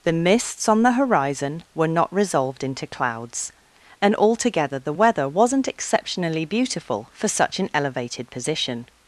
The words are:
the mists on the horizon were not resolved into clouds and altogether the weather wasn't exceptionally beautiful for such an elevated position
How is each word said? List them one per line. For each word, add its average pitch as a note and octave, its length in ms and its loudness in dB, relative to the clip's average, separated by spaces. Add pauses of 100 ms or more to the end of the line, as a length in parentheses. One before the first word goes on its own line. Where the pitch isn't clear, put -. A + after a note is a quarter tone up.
the E3+ 100 2
mists F3 540 2
on A3 140 4
the B3 120 4
horizon D3+ 680 0 (120)
were D#3+ 120 2
not E3 260 2
resolved D#3 500 0
into C3+ 240 -6
clouds A#2 640 -6 (500)
and G3+ 140 4
altogether F#3 640 2
the D3 140 -6
weather F3 360 2
wasn't A#3+ 400 2
exceptionally E3 800 -2
beautiful D#3+ 680 -4
for - 140 -4
such - 320 0
an F#3+ 140 -2
elevated C3 580 -4
position B2+ 580 -6 (180)